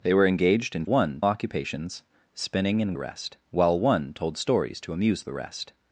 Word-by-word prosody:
They 90 - +3
were 95 0 +7
engaged 95 +6 +3
in 80 -1 -3
one 70 -1 +2
occupations, 90 -5 -2 0.3
spinning 100 +3 0
and 100 -5 -1
rest, 70 -3 -8
while 85 0 +4
one 70 -4 +2
told 80 -2 -5
stories - - 0
to - - -8
amuse 100 +2 +1
the - - -10
rest. - - -8
90 Hz, 170 wpm, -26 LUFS, 80-100 Hz, 0.3 s, were